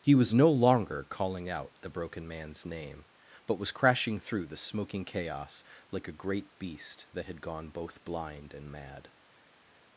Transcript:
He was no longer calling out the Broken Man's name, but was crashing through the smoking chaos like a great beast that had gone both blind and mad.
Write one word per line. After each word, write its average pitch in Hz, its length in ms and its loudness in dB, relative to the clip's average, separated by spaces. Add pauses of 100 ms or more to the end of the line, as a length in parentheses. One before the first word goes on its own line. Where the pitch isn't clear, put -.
He 143 120 10
was 117 180 8
no 139 160 10
longer 117 580 6
calling 92 400 -4
out 80 340 -6
the 90 80 -10
Broken 85 380 -6
Man's 78 380 -10
name, 78 400 -10 (400)
but 101 140 0
was 101 120 -2
crashing 123 480 2
through 95 280 -4
the 73 100 -12
smoking 98 480 -6
chaos 78 580 -6 (280)
like 92 160 -6
a 78 160 -12
great 98 340 -4
beast - 560 -8
that 85 140 -6
had 82 120 -10
gone 80 300 -8
both 85 340 -10
blind 76 480 -8
and 71 200 -14
mad. 71 400 -16 (840)